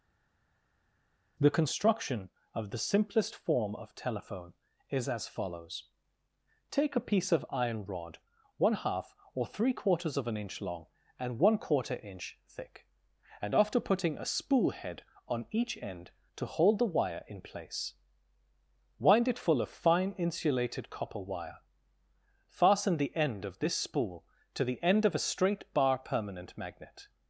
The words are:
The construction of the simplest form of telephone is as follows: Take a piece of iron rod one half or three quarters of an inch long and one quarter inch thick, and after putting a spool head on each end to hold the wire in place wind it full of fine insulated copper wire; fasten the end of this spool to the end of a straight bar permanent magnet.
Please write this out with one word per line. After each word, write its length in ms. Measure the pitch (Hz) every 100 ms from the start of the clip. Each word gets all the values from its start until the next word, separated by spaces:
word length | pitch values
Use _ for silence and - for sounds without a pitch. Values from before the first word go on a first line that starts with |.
| _ _ _ _ _ _ _ _ _ _ _ _ _ _
The 100 | 143
construction 800 | - 156 - 214 220 - 120 95 _ _
of 180 | - 104
the 140 | 110
simplest 520 | - 202 208 220 196 -
form 400 | - 139 107 107
of 180 | 107
telephone 600 | - 127 107 - 95 90 _ _ _ _
is 180 | 135 123
as 200 | 117 -
follows: 600 | - 95 87 82 - - _ _ _ _ _ _ _ _
Take 280 | - 294 -
a 100 | -
piece 240 | 196 -
of 160 | 156 -
iron 360 | 127 120 113
rod 340 | 98 92 85 - _ _ _ _
one 160 | 180
half 440 | 220 123 92 - _ -
or 120 | - 120
three 280 | - 247
quarters 420 | 254 202 175 160 135
of 120 | 117
an 100 | 107
inch 240 | 104 -
long 240 | 95 87 82 _ _ _
and 180 | 123 117
one 200 | 190 220
quarter 380 | - 143 - 135
inch 440 | 104 92 - - _
thick, 400 | - - - _ _ _ _ _ -
and 140 | 104 131
after 240 | 208 240
putting 360 | - 185 165 147
a 100 | -
spool 440 | - - 269 165
head 320 | - 92 87 _ - -
on 180 | 117 117
each 260 | 113 240 -
end 340 | 107 90 92 _ _
to 100 | -
hold 340 | 120 - 180 214
the 120 | 233
wire 320 | 147 95 85 -
in 140 | 98
place 520 | - 87 82 - - _ _ _ _ _ _ _ _ _ _ _
wind 280 | 123 220 240
it 120 | -
full 220 | - 139
of 80 | 107
fine 420 | - - 175 190 -
insulated 720 | 170 - 156 127 123 - -
copper 300 | - 117 107
wire; 400 | 95 90 85 78 _ _ _ _ _ _ _ _ _
fasten 480 | - 180 196 202 160
the 180 | 143
end 300 | 165 151 104
of 140 | 98 -
this 160 | 147
spool 500 | - - 147 107 87 _ _ _
to 120 | -
the 180 | 127 123
end 220 | 170 214
of 100 | 202
a 100 | 143
straight 480 | - - 190 202 -
bar 240 | 151 135 131
permanent 600 | - 127 104 92 90 -
magnet. 500 | 90 - 90 - - _